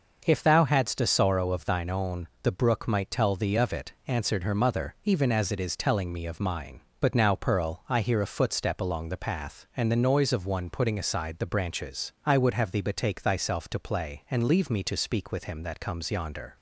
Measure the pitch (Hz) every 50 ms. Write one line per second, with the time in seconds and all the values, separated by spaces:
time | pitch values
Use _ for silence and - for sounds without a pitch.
0 | _ _ _ _ - - 160 - - 156 151 165 160 123 147 139 127 - - -
1 | 120 - - - 107 95 95 92 92 90 90 87 - - 92 87 85 87 90 95
2 | 95 92 90 90 85 - _ _ - 127 92 - 127 117 110 - - - 107 101
3 | 98 _ - - 117 101 98 90 107 101 101 113 123 - - 71 - - - _
4 | _ - 131 120 107 - 113 95 90 104 101 101 117 127 - 85 69 71 - _
5 | _ 208 196 151 143 123 117 110 104 92 107 92 92 87 - - - 139 120 101
6 | 92 87 87 85 82 82 80 - 101 92 87 82 - - - - - _ _ _
7 | - 127 - 120 110 104 98 - - - 110 92 82 80 82 - _ - 131 117
8 | 98 120 120 107 101 - - - 135 - - - - 87 80 - 95 90 87 80
9 | 82 80 87 - - - 92 78 73 - - - - _ _ - 120 110 117 120
10 | 123 127 135 143 143 123 127 101 90 98 95 90 90 87 - - 127 117 107 101
11 | - - - 87 80 80 80 - - 85 - 104 92 85 - - - 67 64 -
12 | - - _ _ _ 151 143 135 127 127 113 117 117 92 - 104 92 107 - -
13 | - 107 95 - - 107 98 92 - - 95 85 - - - - _ - 110 90
14 | 82 76 71 - _ _ 135 120 117 120 160 190 175 - 120 101 92 - 101 90
15 | - - - 104 - - - 87 - - 85 80 82 85 80 - - - 90 85
16 | 80 - 104 92 82 78 73 - 60 60 - _